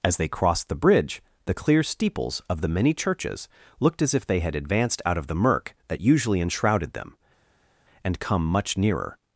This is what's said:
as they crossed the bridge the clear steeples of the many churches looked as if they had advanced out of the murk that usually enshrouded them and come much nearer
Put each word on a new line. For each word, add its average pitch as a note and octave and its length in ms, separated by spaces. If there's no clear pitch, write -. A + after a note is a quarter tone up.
as F#2 140
they E2 100
crossed - 420
the - 60
bridge G#2+ 460
the - 80
clear D3+ 300
steeples - 680
of D#2+ 120
the E2+ 60
many G2 260
churches - 540
looked D3+ 220
as D3 120
if C#3 120
they F#2 140
had D#2+ 160
advanced G2 500
out F2 120
of C#2+ 100
the D#2 80
murk G2 400
that D#2+ 140
usually A2 420
enshrouded F2 520
them - 240
and F2+ 160
come F2 240
much F2+ 320
nearer F#2+ 420